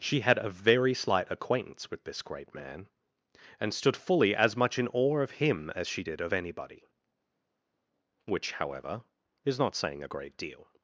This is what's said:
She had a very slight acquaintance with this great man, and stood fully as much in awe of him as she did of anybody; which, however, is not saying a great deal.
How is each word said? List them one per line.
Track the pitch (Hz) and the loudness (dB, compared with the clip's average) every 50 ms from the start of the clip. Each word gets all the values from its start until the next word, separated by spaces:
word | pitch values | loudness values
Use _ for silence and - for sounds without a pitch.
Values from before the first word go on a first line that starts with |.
She | - - 147 135 | 0 0 0 2
had | 110 120 123 107 | 4 2 2 2
a | 107 104 | 0 -6
very | 92 92 98 113 117 127 127 131 127 | -6 2 6 6 6 6 6 2 0
slight | - - 113 98 92 90 - | 0 2 2 2 2 2 0
acquaintance | 92 - - - 123 127 - - - - - - | -6 -8 0 0 0 0 0 -8 -14 -16 -12 -12
with | 85 80 _ | -12 -12 _
this | - 69 - - | -12 -12 -10 -10
great | - 78 71 71 - - | -10 -10 -10 -10 -12 -14
man, | 73 71 69 69 82 101 _ _ _ _ _ _ _ _ _ _ - - - - _ | -12 -12 -12 -12 -12 -16 _ _ _ _ _ _ _ _ _ _ -20 -20 -20 -8 _
and | 107 107 | -4 -4
stood | - - - 139 127 | -4 2 2 2 2
fully | - - - 185 170 117 98 101 | 2 0 2 4 6 6 4 6
as | 107 110 113 101 | 4 4 4 6
much | 123 123 120 - 131 | 4 2 2 2 0
in | 123 | -2
awe | 117 - 123 127 139 151 147 | 0 2 2 2 2 2 2
of | 139 - | 0 -2
him | - - - 156 120 78 76 80 - | -2 0 2 2 2 0 -2 -6 -4
as | 90 87 | -4 -4
she | - - - | -4 -4 -6
did | 87 82 80 78 | -4 -6 -4 -4
of | 87 85 | -2 0
anybody; | 98 92 87 85 80 - 69 67 - - _ _ _ _ _ _ _ _ _ _ _ _ _ _ _ _ _ _ _ _ _ _ _ _ _ _ _ _ _ | 0 0 -2 -4 -8 -8 -10 -10 -14 -20 _ _ _ _ _ _ _ _ _ _ _ _ _ _ _ _ _ _ _ _ _ _ _ _ _ _ _ _ _
which, | - 98 80 - - - | -2 -2 -2 -2 -6 -6
however, | - 80 71 69 65 67 69 90 117 - _ _ _ _ _ _ _ _ | -4 -6 -4 -6 -8 -8 -8 -8 -8 -10 _ _ _ _ _ _ _ _
is | 139 131 127 | -2 0 2
not | 139 104 - | 0 0 0
saying | - - 80 69 71 71 | -2 -4 -4 -4 -6 -10
a | |
great | 67 73 71 69 71 _ | -8 -8 -8 -10 -10 _
deal. | - 85 76 64 62 - _ _ _ | -10 -12 -12 -12 -14 -20 _ _ _